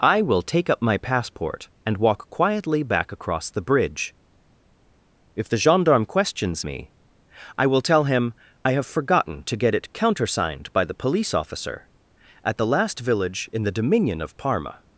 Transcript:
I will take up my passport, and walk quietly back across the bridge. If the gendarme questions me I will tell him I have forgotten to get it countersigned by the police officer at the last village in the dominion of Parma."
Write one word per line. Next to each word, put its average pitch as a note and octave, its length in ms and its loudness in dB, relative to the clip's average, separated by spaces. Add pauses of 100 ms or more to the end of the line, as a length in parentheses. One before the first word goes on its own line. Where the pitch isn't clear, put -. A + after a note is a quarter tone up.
I G3 200 4
will G#2+ 180 4
take F3 260 0
up - 140 0
my A2 160 2
passport, - 720 -4 (160)
and G#2+ 120 0
walk G#2+ 340 2
quietly F3 500 0
back G#2+ 300 0
across - 400 -6
the G2+ 100 -4
bridge. F#2 540 0 (1200)
If G#2+ 120 -4
the A#2 100 0
gendarme D3+ 500 4
questions G2+ 580 -2
me C#2+ 300 -10 (640)
I C3+ 100 2
will C3 140 4
tell D3+ 240 4
him B2 280 2 (300)
I C3+ 100 2
have C#3 140 -2
forgotten C3+ 560 -2
to - 140 -4
get A2 180 2
it - 180 -4
countersigned F#2 760 -2
by F#2 140 2
the F2 100 -8
police F3 400 -2
officer - 540 -6 (560)
at A2 120 -2
the A2+ 80 0
last D#3+ 360 -2
village G2+ 520 -2
in A2 100 -4
the G2+ 100 -2
dominion A2+ 480 0
of D#2 160 -8
Parma." G2 480 -4 (120)